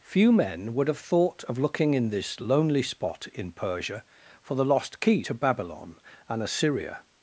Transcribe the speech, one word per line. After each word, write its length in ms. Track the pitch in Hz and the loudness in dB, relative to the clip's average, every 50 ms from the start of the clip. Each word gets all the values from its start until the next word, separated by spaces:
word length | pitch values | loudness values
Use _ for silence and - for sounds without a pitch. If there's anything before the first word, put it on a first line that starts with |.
Few 300 | _ - - 185 208 240 | _ 0 2 6 6 8
men 420 | 233 208 127 95 85 85 98 113 117 | 6 6 4 2 -2 -6 -8 -4 -2
would 140 | 131 143 | 0 0
have 100 | 151 147 | 0 -2
thought 460 | - - - 175 170 175 180 - - - | -4 -4 0 2 2 2 2 0 -6 -8
of 120 | - 127 | -6 -2
looking 360 | 127 135 147 - - 156 151 143 | -2 -2 -2 0 0 2 2 2
in 160 | 131 117 110 | 2 0 0
this 320 | 104 98 92 - - - | -2 -4 -4 -6 -8 -8
lonely 420 | - 107 131 151 160 156 147 139 127 | 0 2 2 2 4 2 2 0 0
spot 440 | - - _ 110 87 80 - - | -2 -6 _ -6 -6 -6 -8 -16
in 260 | - - 127 98 90 85 | -14 -10 -10 -10 -10 -8
Persia 500 | - 107 98 90 90 87 - 101 104 - _ _ _ - - - _ | -6 -6 -4 -4 -4 -6 -8 -8 -10 -12 _ _ _ -20 -20 -20 _
for 140 | _ - - | _ -6 -2
the 100 | 127 135 | 0 2
lost 340 | 135 139 135 - - - - | 2 2 2 0 -4 -10 0
key 240 | - - 220 - | 2 4 4 4
to 120 | 101 - - | 0 -4 -4
Babylon 640 | 120 139 135 123 - 92 85 78 - - - - _ _ - - - _ - | -2 0 0 0 0 -4 -8 -10 -12 -14 -16 -18 _ _ -20 -20 -20 _ -6
and 120 | 117 113 | -4 -4
Assyria. 640 | 107 98 - - - 156 143 104 80 73 - - _ _ _ _ | -4 -4 -2 0 0 0 0 -2 -4 -8 -10 -14 _ _ _ _